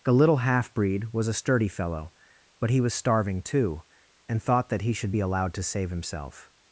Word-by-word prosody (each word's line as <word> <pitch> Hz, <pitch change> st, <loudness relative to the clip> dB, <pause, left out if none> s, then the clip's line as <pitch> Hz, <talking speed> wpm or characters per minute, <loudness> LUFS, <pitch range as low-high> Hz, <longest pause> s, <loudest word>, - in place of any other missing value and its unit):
The 130 Hz, -, +3 dB
little 155 Hz, +4 st, +7 dB
half 125 Hz, -1 st, +1 dB
breed 105 Hz, +2 st, -1 dB
was 115 Hz, 0 st, 0 dB
a 115 Hz, -, 0 dB
sturdy 110 Hz, 0 st, +2 dB
fellow, 85 Hz, -3 st, -6 dB, 0.5 s
but 115 Hz, -, -1 dB
he 130 Hz, +1 st, +4 dB
was 120 Hz, -4 st, +1 dB
starving 105 Hz, -6 st, +1 dB
too, 100 Hz, -, -1 dB, 0.5 s
and 110 Hz, -1 st, -1 dB
thought 125 Hz, -1 st, +2 dB
that 105 Hz, -4 st, -2 dB
he 115 Hz, +2 st, 0 dB
should 105 Hz, -2 st, -4 dB
be 110 Hz, -, 0 dB
allowed 95 Hz, -2 st, -1 dB
to 95 Hz, -, -5 dB
save 95 Hz, -2 st, -2 dB
himself. 85 Hz, -2 st, -9 dB
110 Hz, 205 wpm, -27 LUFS, 95-125 Hz, 0.5 s, little